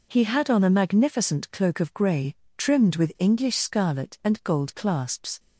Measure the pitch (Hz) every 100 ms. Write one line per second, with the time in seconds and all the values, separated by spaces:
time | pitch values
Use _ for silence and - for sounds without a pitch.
0 | _ 247 214 262 294 220 185 190 190 208
1 | 285 - - 143 - - 190 - 165 -
2 | 196 156 135 - _ - - 285 208 160
3 | 165 - 185 226 262 - - 214 180 135
4 | 135 - 208 214 - 151 139 - 208 156
5 | 123 - - - _